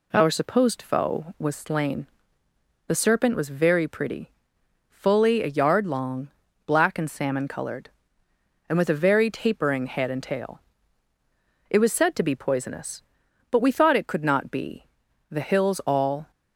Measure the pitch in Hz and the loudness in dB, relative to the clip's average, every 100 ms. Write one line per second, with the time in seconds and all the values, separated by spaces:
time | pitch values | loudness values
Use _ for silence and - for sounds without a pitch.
0 | _ 214 160 - - 247 254 - - - | _ 2 2 0 -2 2 2 0 -4 -2
1 | 76 - 160 - 151 - - 151 147 139 | -2 -4 -8 -6 -6 -6 -4 -2 -2 -4
2 | 143 _ _ _ _ _ _ _ - 165 | -12 _ _ _ _ _ _ _ -6 0
3 | 214 226 247 - 143 139 165 175 156 - | 2 2 0 -2 -6 2 2 4 0 -6
4 | 143 - - _ _ _ _ _ _ _ | -6 -6 -12 _ _ _ _ _ _ _
5 | 196 208 226 233 147 143 143 190 196 131 | 2 4 4 2 -2 2 4 2 0 -4
6 | 131 127 139 _ _ _ - 156 175 - | -4 -6 -10 _ _ _ 0 4 4 0
7 | 156 - 139 135 139 - 131 123 - _ | -8 -4 -4 -2 -4 -6 -8 -10 -14 _
8 | _ _ _ _ _ _ _ 165 170 147 | _ _ _ _ _ _ _ -2 0 2
9 | 180 208 226 - 226 214 147 135 127 - | 4 4 2 0 -2 0 0 0 -4 -4
10 | 127 131 - 131 - - _ _ _ _ | -4 -4 -6 -10 -10 -16 _ _ _ _
11 | _ _ _ _ _ _ _ 208 226 - | _ _ _ _ _ _ _ 2 2 2
12 | 339 302 160 135 - 131 - - - - | 0 2 -2 -2 -2 -2 -4 -12 -14 -16
13 | _ _ _ _ _ 240 269 - 320 247 | _ _ _ _ _ 2 2 4 4 4
14 | - 175 151 139 - 131 73 - _ _ | 0 -2 0 0 0 -8 -8 -12 _ _
15 | _ _ _ 151 - 196 196 190 - 139 | _ _ _ -8 0 0 0 -2 -2 0
16 | 135 143 160 _ _ | 0 -4 -10 _ _